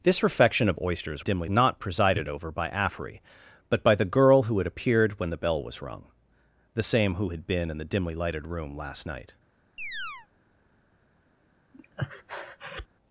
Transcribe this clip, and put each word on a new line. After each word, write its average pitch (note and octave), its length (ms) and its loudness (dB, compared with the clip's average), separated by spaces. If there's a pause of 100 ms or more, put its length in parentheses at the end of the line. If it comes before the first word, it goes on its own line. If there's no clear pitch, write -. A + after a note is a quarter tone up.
This F3+ 200 4
refection B2 440 4
of F2 140 0
oysters E2 440 -4
dimly F2+ 300 -2
not A#2 300 2
presided F2+ 500 0
over D2+ 220 -8
by E2 180 -4
Affery, F2 520 -6 (480)
but A2+ 140 0
by A2 120 6
the G#2 100 2
girl C3+ 400 6
who A2 140 0
had F2+ 80 0
appeared A2 540 0
when E2+ 100 -2
the E2 60 -4
bell D#2+ 260 -2
was A#1+ 180 -12
rung; A1 260 -12 (680)
the - 80 0
same G#2 320 2
who G2+ 140 -2
had E2 180 -8
been F2 240 0
in D2+ 80 -8
the D#2 60 -6
dimly F2 300 -2
lighted D#2+ 320 -4
room D#2+ 300 -8
last D2 300 -10
night. C#2 280 -12 (3750)